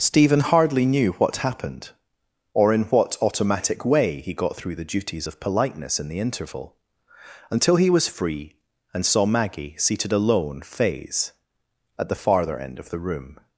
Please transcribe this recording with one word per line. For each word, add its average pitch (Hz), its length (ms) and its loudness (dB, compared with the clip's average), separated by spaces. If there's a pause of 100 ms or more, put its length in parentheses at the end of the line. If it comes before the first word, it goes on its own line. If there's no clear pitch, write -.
Stephen 147 380 4
hardly 143 440 4
knew 131 360 2
what - 260 0
happened, 76 460 -6 (640)
or 107 180 6
in 110 120 2
what - 360 2
automatic 101 640 0
way 113 340 2
he 82 140 -8
got - 220 -2
through 87 200 -8
the 82 160 -10
duties 82 360 -6
of 80 160 -12
politeness 101 580 -4
in 73 80 -8
the 82 140 -6
interval, 76 560 -8 (760)
until 117 240 4
he 185 140 4
was 175 180 4
free 76 480 -6 (380)
and 90 120 -4
saw 104 200 2
Maggie 101 520 -2
seated 107 360 -2
alone 98 480 2
phase, - 720 -4 (680)
at 92 80 -4
the - 80 -2
farther 85 420 0
end 65 220 -12
of 85 120 -14
the 85 80 -6
room. 71 420 -8 (160)